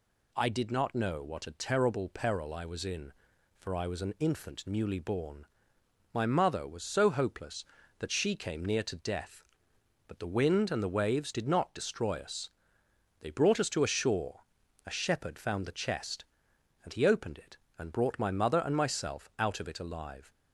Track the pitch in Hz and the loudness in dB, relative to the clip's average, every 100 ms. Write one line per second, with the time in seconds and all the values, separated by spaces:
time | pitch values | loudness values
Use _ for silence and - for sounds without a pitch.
0 | _ _ _ - 120 110 110 123 135 120 | _ _ _ 0 0 2 0 0 0 2
1 | 104 78 71 80 - 78 - 131 127 110 | 0 0 -4 -8 -8 -10 0 4 4 2
2 | 95 - 117 101 76 80 85 87 95 85 | -6 -2 0 0 -2 -6 -6 -4 -4 -6
3 | 69 - _ _ _ _ - 90 87 87 | -8 -16 _ _ _ _ -2 0 0 -2
4 | 95 - 160 147 - 71 - 104 107 95 | -4 0 0 0 -6 -10 -4 0 0 -2
5 | 87 95 78 73 73 _ _ _ _ _ | -2 -4 -4 -10 -18 _ _ _ _ _
6 | _ 117 113 143 190 104 71 85 - - | _ 0 2 4 4 2 -6 -10 -2 4
7 | 208 135 127 - 73 - - - - _ | 4 4 0 -2 -12 -12 -16 -20 -20 _
8 | - - 113 95 - 80 90 110 - 85 | -2 0 0 -2 -4 -4 2 0 0 -6
9 | - 95 - - _ _ _ _ _ _ | -4 -4 -4 -18 _ _ _ _ _ _
10 | - - 87 104 143 190 208 135 98 98 | -20 -10 -2 4 6 4 4 0 2 2
11 | 104 135 151 117 117 175 - - - - | 4 2 0 -4 2 2 0 -6 -10 -2
12 | 113 78 69 - - _ _ _ _ _ | 0 0 -6 -10 -10 _ _ _ _ _
13 | _ _ 78 - 160 226 175 165 135 - | _ _ -10 4 6 6 2 2 2 2
14 | 135 98 67 - _ _ _ _ - - | 2 2 -2 -10 _ _ _ _ -10 -4
15 | - 165 - 73 - 101 87 - - 95 | -2 -2 -2 -6 -2 -2 -4 -4 -2 -2
16 | - - - _ _ _ _ _ - - | -4 -10 -12 _ _ _ _ _ -12 2
17 | 160 220 90 71 - - _ - 85 98 | 4 4 0 -12 -16 -20 _ -12 -4 2
18 | 127 - 104 95 113 160 143 151 147 - | 0 2 0 4 4 4 2 2 0 0
19 | 78 71 - - 110 - 80 78 85 85 | -4 -8 -12 -2 -2 0 -8 -6 -6 -6
20 | 76 67 - _ _ | -8 -12 -18 _ _